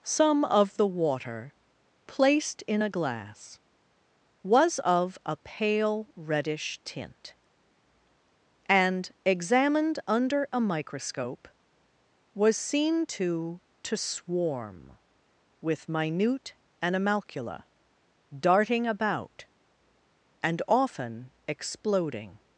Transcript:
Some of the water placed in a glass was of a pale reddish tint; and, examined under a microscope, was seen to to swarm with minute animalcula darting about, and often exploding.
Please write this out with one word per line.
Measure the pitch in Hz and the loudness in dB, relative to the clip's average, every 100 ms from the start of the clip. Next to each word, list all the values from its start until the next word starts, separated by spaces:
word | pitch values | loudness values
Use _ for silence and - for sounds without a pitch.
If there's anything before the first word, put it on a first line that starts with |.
Some | - - 311 294 | -6 2 4 4
of | 294 208 196 - | 4 4 4 2
the | 202 | 0
water | 180 160 131 127 113 127 _ _ _ _ _ - | 2 0 0 -4 -10 -12 _ _ _ _ _ -12
placed | - 269 294 - - | 2 4 4 0 -10
in | - 214 | -2 0
a | 214 | 0
glass | 185 147 117 104 107 - - _ _ _ _ _ _ _ _ | 0 -2 -4 -10 -16 -20 -20 _ _ _ _ _ _ _ _
was | 185 240 339 - | 2 4 4 2
of | - 175 180 - | 2 2 0 -4
a | - 156 | -8 -8
pale | - - 214 214 214 214 220 | -10 -4 0 0 0 -2 -8
reddish | - 156 151 143 156 - - | -14 -2 -2 0 -4 -8 -10
tint; | - 147 82 - - _ _ _ _ _ _ _ _ _ _ _ _ _ - | -12 -12 -12 -14 -20 _ _ _ _ _ _ _ _ _ _ _ _ _ 2
and, | 196 185 185 180 _ | 4 4 0 -6 _
examined | 185 180 175 247 285 302 311 311 - | 0 0 2 2 4 2 0 -2 -2
under | 226 254 285 285 | 0 2 0 -2
a | 254 | -2
microscope, | 214 160 - 139 - - 123 151 - _ _ _ _ _ _ _ _ | 0 -2 -4 -10 -10 -6 -8 -8 -16 _ _ _ _ _ _ _ _
was | 196 214 220 | 2 2 2
seen | - 285 311 330 330 | -2 0 2 2 -2
to | - 180 170 165 175 _ _ | -2 -2 -2 -4 -10 _ _
to | - 214 | -6 -6
swarm | - - - 175 170 131 107 90 67 67 _ _ _ _ _ _ | -4 -8 -4 -2 0 -2 -6 -12 -18 -20 _ _ _ _ _ _
with | 160 156 - | -4 -2 -2
minute | 160 160 165 220 269 - _ _ _ | -2 -2 2 0 0 -6 _ _ _
animalcula | 175 190 202 208 - 143 113 80 _ _ _ _ _ _ _ 139 | -2 0 0 0 -2 -10 -8 -10 _ _ _ _ _ _ _ -2
darting | 175 190 214 233 240 | 4 4 4 0 -2
about, | 208 214 151 - - - _ _ _ _ _ _ _ _ _ | -2 -2 -2 -6 -16 -20 _ _ _ _ _ _ _ _ _
and | 160 165 - | -2 -2 2
often | 233 262 - 120 113 127 _ - | 4 4 -2 -8 -8 -14 _ -10
exploding. | 151 - - 214 196 160 117 107 98 _ | -8 -8 -6 0 0 0 -6 -12 -18 _